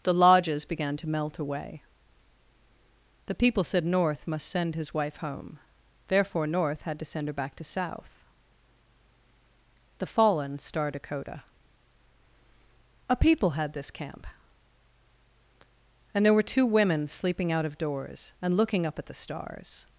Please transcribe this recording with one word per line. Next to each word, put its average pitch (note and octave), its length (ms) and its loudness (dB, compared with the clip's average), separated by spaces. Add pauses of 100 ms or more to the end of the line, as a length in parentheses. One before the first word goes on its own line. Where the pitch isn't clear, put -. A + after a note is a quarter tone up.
The F3+ 120 2
lodges F3+ 500 6
began D3 320 -4
to D#3+ 120 -6
melt D3+ 280 -2
away. C#3+ 440 -6 (1500)
The F#3+ 80 -4
people A#3 280 2
said E3 220 0
North E3+ 420 0
must D#3 220 -4
send E3+ 240 -2
his D#3 200 -6
wife D3 240 -4
home. D3+ 420 -10 (480)
Therefore F#3 400 2
North D#3 340 -2
had D#3 180 -6
to D#3 60 -8
send D3 220 -6
her D3 60 -6
back C#3 240 -6
to E3+ 60 -12
South. - 540 -8 (1800)
THE F#3 80 -4
FALLEN D3 540 2
STAR D3+ 320 -4
Dakota C#3+ 500 -10 (1700)
A B3+ 80 4
people C#4+ 340 6
had D3+ 220 -4
this C#3 180 -6
camp. - 340 -12 (1900)
And G#3 100 4
there G#3+ 100 8
were G#3+ 80 6
two B3+ 240 2
women G3 400 4
sleeping F3 460 -2
out D#3+ 140 0
of D3+ 120 -6
doors C#3+ 540 -6 (100)
and F3+ 140 2
looking F#3+ 300 2
up D3+ 120 -4
at - 100 -10
the C#3 60 -14
stars. - 720 -10 (120)